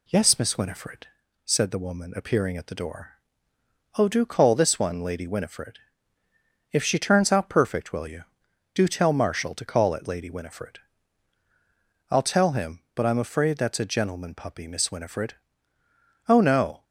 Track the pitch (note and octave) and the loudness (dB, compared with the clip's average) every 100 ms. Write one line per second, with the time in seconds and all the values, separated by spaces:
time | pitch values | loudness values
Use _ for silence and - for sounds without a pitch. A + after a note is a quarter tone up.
0 | _ - - - A#2 - F#2 F2+ - - | _ 2 4 2 0 -2 -4 -6 -14 -16
1 | - _ _ _ - - G2+ F#2+ F2+ F2 | -20 _ _ _ -4 -2 0 -2 -6 -8
2 | F2 F#2 - A2+ F#2+ F2 - F#2 F2 - | -10 -12 -2 0 0 -4 -10 -10 -10 -10
3 | - _ _ _ _ _ _ _ _ - | -18 _ _ _ _ _ _ _ _ 0
4 | G#3 A#3 A#3 - C3 A2+ D#3+ - F#2+ F2 | 2 2 0 6 6 6 2 2 -2 -2
5 | F2 F2 F2 G2+ - - - - _ _ | -4 -4 -4 -4 -4 -10 -14 -16 _ _
6 | _ _ _ _ _ _ _ D3+ - E3 | _ _ _ _ _ _ _ -2 0 -2
7 | - G3+ G3 G3 - E3 C3 E2+ - E2 | 4 4 6 0 2 0 2 -2 -6 -10
8 | D#2 E2 - _ _ _ _ - F#3 - | -8 -14 -18 _ _ _ _ 2 2 4
9 | E3+ C#3+ G#2+ - D#2+ - - B2 G2+ D#2+ | 0 2 0 -2 -8 -10 -2 2 2 0
10 | - F2 F2 F2+ E2 - - - _ _ | -6 -8 -8 -12 -14 -16 -16 -16 _ _
11 | _ _ _ _ _ _ _ _ _ _ | _ _ _ _ _ _ _ _ _ _
12 | _ C3 - F#3 F#3 C3 E2 E2+ _ - | _ 0 2 2 2 0 -4 -10 _ -2
13 | A#2 A#2+ A#2 - D3+ D3 A#2+ - G#2 - | 0 0 -2 0 0 0 -4 -2 -4 -2
14 | G2+ F2 F2 E2 - - E2 F2 - F2+ | -2 -6 -10 -10 -14 -12 -12 -6 -6 -6
15 | E2 - G#2+ - _ _ _ _ _ _ | -10 -8 -8 -10 _ _ _ _ _ _
16 | _ _ - A#3 E3+ C3 F2 D2+ _ | _ _ 4 6 6 4 0 -6 _